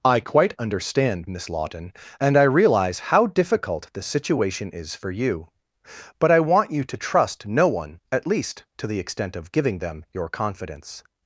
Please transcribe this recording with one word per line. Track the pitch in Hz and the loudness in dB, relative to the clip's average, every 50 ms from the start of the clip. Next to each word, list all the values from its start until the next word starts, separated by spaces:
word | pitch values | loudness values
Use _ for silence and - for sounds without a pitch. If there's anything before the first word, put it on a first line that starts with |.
| - | 4
"I | 127 123 117 | 4 2 2
quite | - - - 147 175 196 - | 0 2 4 4 4 4 0
understand, | - 117 110 101 92 - - - 139 135 123 98 90 85 | -4 -4 -4 -4 -4 -6 -2 0 2 2 2 0 -2 -6
Miss | 101 92 87 - - | -8 -10 -10 -8 -6
Lawton, | 85 80 78 - - 82 85 87 _ - - - - _ | -4 -4 -4 -6 -6 -10 -12 -14 _ -20 -20 -20 -6 _
and | 139 139 139 | 2 4 6
I | 143 | 6
realize | 139 139 131 165 214 190 117 101 92 92 92 - | 6 6 6 4 4 4 4 4 2 0 -2 -6
how | - - 156 196 240 | -2 2 4 4 4
difficult | 214 - 185 175 - 117 107 - 104 87 78 - _ _ | 4 2 0 0 2 0 -2 -2 -4 -6 -6 -6 _ _
the | 101 | -12
situation | 95 - - 147 - - 165 117 104 98 92 - 104 92 | -10 -4 -4 -4 -2 0 0 0 0 -2 -2 -6 -10 -10
is | - 85 80 78 - | -10 -10 -12 -12 -12
for | - - 95 | -10 -8 -8
you, | 92 104 127 127 92 80 78 _ _ _ _ _ _ _ _ - - - - - _ _ | -6 -2 -2 -2 -2 -4 -6 _ _ _ _ _ _ _ _ -20 -20 -20 -20 -20 _ _
but | 165 156 | 4 6
I | 170 165 | 6 4
want | 160 151 175 202 214 - | 6 4 4 2 2 2
you | 156 147 135 | -2 -4 -2
to | - - 113 | -4 -6 -8
trust | - - - 180 123 101 - _ - | -8 0 2 2 2 2 -2 _ -8
no | 104 107 139 180 | -2 2 2 2
one | 170 113 87 76 73 78 - _ _ | 2 2 -2 -6 -8 -14 -20 _ _
at | 131 127 - | -4 -2 0
least, | 160 214 185 117 - - - - _ _ | -2 -2 -2 -2 -6 -12 -16 -20 _ _
to | - - | -10 -6
the | 104 107 98 | -4 -4 -4
extent | 87 - - - 104 92 - | -4 -6 -6 -6 -6 -6 -6
of | 90 78 - | -10 -12 -2
giving | - 156 143 127 98 87 | -2 0 0 0 -2 -2
them | 90 82 80 80 80 _ | -6 -8 -8 -10 -16 _
your | _ 95 85 80 | _ -8 -6 -6
confidence. | - - 110 107 95 - 95 80 76 76 - - - - _ _ _ _ _ | -4 -4 -4 -4 -4 -6 -10 -12 -12 -14 -16 -18 -18 -18 _ _ _ _ _